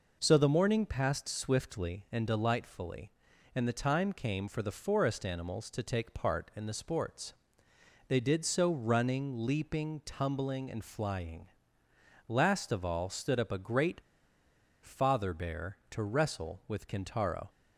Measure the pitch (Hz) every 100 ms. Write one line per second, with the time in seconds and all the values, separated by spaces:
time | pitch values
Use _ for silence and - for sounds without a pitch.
0 | _ _ - 156 143 156 196 220 208 127
1 | 135 143 - - - 131 - - 87 92
2 | - 117 110 110 113 120 - - 87 73
3 | - _ _ _ - 127 120 - 143 151
4 | 196 - 113 95 101 - 101 - - 208
5 | 143 - 98 87 85 104 - - 113 117
6 | - - 113 82 - - 107 107 - 165
7 | 113 - - - _ _ _ _ - -
8 | _ 131 120 160 160 - 175 156 113 117
9 | 123 131 139 120 117 147 151 156 151 151
10 | - - 139 139 135 135 131 107 - -
11 | 101 95 82 82 90 _ _ _ _ _
12 | _ - - 117 175 202 - 104 90 85
13 | 92 - - 123 110 98 95 120 165 -
14 | _ _ _ _ _ _ _ _ - -
15 | 131 135 98 82 85 80 87 - _ -
16 | 104 127 156 - 80 90 - 104 - 101
17 | 92 110 98 - - _ _